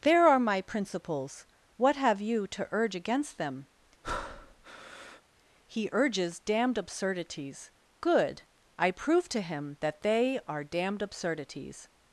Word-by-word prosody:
There 335 +3 +8
are 275 -4 +9
my 205 -6 +2
principles; 175 - -6 0.3
what 270 +5 +5
have 240 -7 +3
you 215 -1 -1
to 195 +1 -6
urge 215 -1 +1
against 240 - -2
them? 135 -1 -6 2.0
He 220 -4 -4
urges 195 - +1
damned 230 +3 +1
absurdities. 175 -8 -5 0.3
Good; 340 +1 +3 0.3
I 175 +2 +4
prove 340 - +2
to 230 - -1
him 145 -5 -7
that 150 0 -3
they 240 +5 +2
are 150 -1 -5
damned 185 +7 -2
absurdities.' 160 - -7
200 Hz, 125 wpm, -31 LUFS, 170-240 Hz, 2.0 s, are